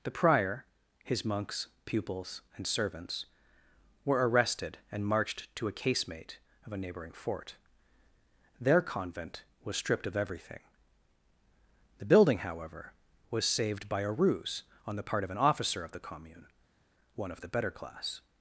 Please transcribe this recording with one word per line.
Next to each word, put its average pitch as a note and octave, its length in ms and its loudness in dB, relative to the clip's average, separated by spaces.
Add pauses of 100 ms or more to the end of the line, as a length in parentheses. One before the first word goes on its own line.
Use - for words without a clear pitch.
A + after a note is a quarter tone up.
The C#3 80 -4
prior, A#2+ 540 4 (380)
his - 200 -2
monks, G#2 440 -4 (180)
pupils, G2 560 -4 (140)
and F#2+ 100 -8
servants, F2+ 640 -4 (760)
were B2+ 240 2
arrested A2+ 520 2 (120)
and G#2 140 -2
marched G#2+ 520 0
to A2 100 -2
a G2+ 40 0
casemate - 680 -4 (260)
of G#2 80 -8
a G#2 40 -4
neighboring F2 340 -6
fort. - 440 -6 (1040)
Their C#3 220 6
convent F2+ 600 -8 (200)
was G#2 140 -4
stripped - 300 0
of F#2 100 -2
everything. G2 440 -4 (1400)
The G#2+ 60 -10
building, D3 340 8
however, E2 540 -8 (360)
was A2+ 160 0
saved G#2+ 420 0
by G2+ 140 0
a G2+ 100 0
ruse B2+ 520 2 (240)
on G#2+ 80 -4
the G2+ 80 -4
part G#2 200 0
of F2+ 80 -4
an F#2+ 80 -4
officer A#2+ 460 2
of D#2 80 -12
the F2 80 -10
Commune, E2 460 -14 (680)
one F#2+ 180 -6
of D#2+ 100 -12
the F2 60 -12
better A2+ 220 -2
class. - 520 -10 (180)